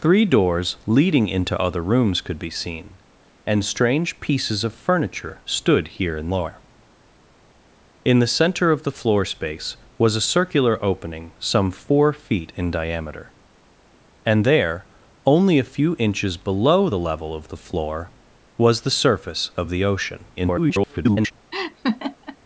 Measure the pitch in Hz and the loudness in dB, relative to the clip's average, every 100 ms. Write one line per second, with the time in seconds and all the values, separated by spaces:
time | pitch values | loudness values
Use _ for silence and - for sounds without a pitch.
0 | 156 196 220 123 92 85 90 - - 120 | 4 4 4 4 4 0 -4 -6 0 2
1 | 180 151 101 92 90 92 92 85 85 123 | 4 2 2 0 -2 -2 -2 -2 0 2
2 | 113 87 - 80 85 - 90 82 - - | 2 0 -6 -8 -8 -8 -10 -10 -14 -20
3 | _ _ _ _ - 107 98 - 120 143 | _ _ _ _ -2 -2 -2 0 0 2
4 | 170 - - 135 - 107 113 - - 180 | -2 -6 -4 -2 -2 -4 -4 -4 -2 0
5 | 107 - 82 - - - - 127 78 - | -2 -6 -14 -14 -8 -4 2 2 0 -6
6 | 90 78 82 92 80 - _ _ _ _ | -4 -4 -4 -4 -4 -10 _ _ _ _
7 | _ _ _ _ _ _ _ _ _ _ | _ _ _ _ _ _ _ _ _ _
8 | - 123 120 - 165 180 175 147 151 - | 2 4 2 2 0 2 0 0 -2 -2
9 | 117 104 92 - 80 78 - - - - | 2 2 0 -4 -8 -8 -12 -14 -20 0
10 | 113 110 - 175 180 151 123 107 101 90 | 2 2 0 0 2 2 2 2 -2 -2
11 | 85 80 82 - - 113 95 90 - 143 | -6 -10 -14 -10 0 2 2 -2 0 2
12 | 147 143 - 101 80 - 87 82 82 82 | 4 0 -4 -4 -4 -4 -4 -2 -4 -6
13 | 76 76 - _ _ _ _ _ _ _ | -8 -12 -18 _ _ _ _ _ _ _
14 | _ _ - 110 110 151 87 82 - _ | _ _ 0 2 4 2 2 -4 -12 _
15 | _ _ - 156 196 151 120 - 156 170 | _ _ 4 4 6 4 0 -2 -2 0
16 | 110 98 101 85 - 98 123 180 196 98 | -2 0 -4 -4 -4 0 2 4 2 0
17 | 85 78 80 78 76 85 - 80 78 78 | -2 -4 -6 -10 -12 -16 -6 -6 -4 -6
18 | 87 - _ _ _ - 117 113 135 - | -10 -16 _ _ _ 2 2 2 -2 0
19 | 143 95 - 80 - - 85 90 98 98 | 0 0 -4 -8 -8 -6 -4 0 0 0
20 | - 87 - - 90 90 160 - 101 - | -4 -10 -16 -4 -2 2 0 0 -2 -4
21 | 78 101 107 _ _ 381 349 - 262 - | -2 -2 -2 _ _ -8 -8 -6 -6 -6
22 | 277 - - - | -10 -12 -20 -20